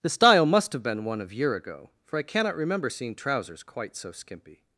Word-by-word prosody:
The 170 - -1
style 195 -6 +8
must 210 +4 +3
have 140 - -6
been 110 -2 -5
one 110 -1 -5
of 95 -2 -13
year 140 +7 -1
ago, - - -11
for 155 - -6
I 155 - -2
cannot 215 +4 -1
remember 175 +6 -3
seeing 120 -4 -8
trousers 130 - -5
quite - - -11
so - - -11
skimpy. - - -18
145 Hz, 225 wpm, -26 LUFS, -, -, style